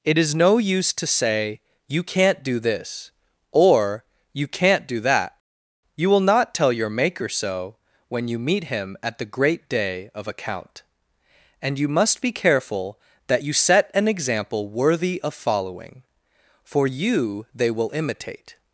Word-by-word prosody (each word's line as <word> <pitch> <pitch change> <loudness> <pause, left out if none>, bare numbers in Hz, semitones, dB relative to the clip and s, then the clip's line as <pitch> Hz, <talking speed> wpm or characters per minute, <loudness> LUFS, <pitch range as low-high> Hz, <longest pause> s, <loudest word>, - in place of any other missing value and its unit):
It 155 +1 +2
is 160 -3 +3
no 175 +7 +5
use 190 -5 +1
to - - -4
say, 110 -7 +1 0.3
you 155 +5 -1
can't 190 -2 +2
do 125 -3 -2
this, 115 0 -5 0.4
or, 105 +2 +4 0.3
you 145 0 -4
can't 185 +2 +2
do 120 -4 -4
that: - - +2 0.6
you 175 +5 0
will 200 -1 +5
not 225 +5 +3
tell 140 -6 +3
your 115 -2 -3
Maker 130 - -1
so, 95 +2 -4 0.3
when 120 0 -4
you 120 0 -4
meet 170 - -1
him 100 -10 -6
at 115 -1 -6
the 115 -4 -8
great 145 +5 0
day 95 0 -3
of 105 0 -11
account. 105 - -9 0.8
And 135 +1 -3
you 145 +1 0
must 170 +9 +3
be 250 - -1
careful 105 - 0 0.3
that 125 - +1
you 145 +1 -5
set 180 +6 +5
an 200 +2 +2
example 110 - -2
worthy 165 - 0
of 150 - -5
following, 100 +6 -5 0.6
for 140 -2 0
you 130 - -2
they 120 -1 0
will 115 0 -2
imitate. 450 - -7
135 Hz, 160 wpm, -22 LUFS, 110-180 Hz, 0.8 s, no